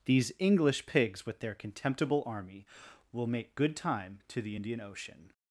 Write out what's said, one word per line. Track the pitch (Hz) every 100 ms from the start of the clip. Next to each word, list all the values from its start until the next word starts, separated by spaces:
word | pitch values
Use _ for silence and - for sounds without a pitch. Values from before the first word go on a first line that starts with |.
These | - 131 120 -
English | 190 196 147 135 -
pigs | 151 113 98 -
with | -
their | 113
contemptible | 104 107 - 139 127 147 147 120
army | 107 92 98 101 - - - _
will | 120 117
make | 120 107 -
good | 151 151
time | 170 113 92 101 -
to | 123
the | 107
Indian | 107 104 117
Ocean." | 101 95 - - 85 _ _